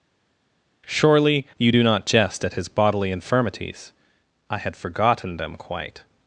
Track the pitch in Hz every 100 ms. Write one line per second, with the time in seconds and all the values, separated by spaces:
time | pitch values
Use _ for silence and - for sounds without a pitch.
0 | _ _ _ _ _ _ _ _ - -
1 | 151 151 147 147 - _ 120 120 117 104
2 | - 113 98 - 92 - 87 - 107 101
3 | 98 92 - 127 117 - 90 - - _
4 | _ _ _ _ _ 107 98 - 92 90
5 | 113 117 95 85 80 78 - 87 78 -
6 | _ _